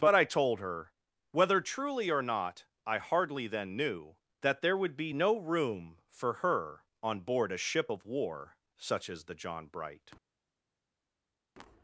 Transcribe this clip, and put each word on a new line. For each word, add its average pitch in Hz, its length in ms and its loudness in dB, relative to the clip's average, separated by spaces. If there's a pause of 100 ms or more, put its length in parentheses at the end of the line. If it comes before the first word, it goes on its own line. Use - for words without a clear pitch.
But 202 140 8
I 175 100 8
told 131 360 2
her, 85 320 -6 (380)
whether 185 300 4
truly 269 480 -4
or 143 140 2
not 104 420 -4 (220)
I 110 100 0
hardly 147 480 0
then 101 300 -4
knew, 92 420 -4 (240)
that 139 200 2
there 180 140 4
would 180 220 -2
be 156 160 -4
no 180 260 2
room 131 600 -2 (100)
for - 280 -2
her 87 500 -2 (180)
on 110 160 -2
board 110 320 0
a 92 60 -4
ship - 340 -2
of 101 160 -6
war 95 540 -6 (180)
such - 320 -4
as 85 160 -10
the 90 100 -12
John 80 340 -8
Bright. 76 420 -12 (1700)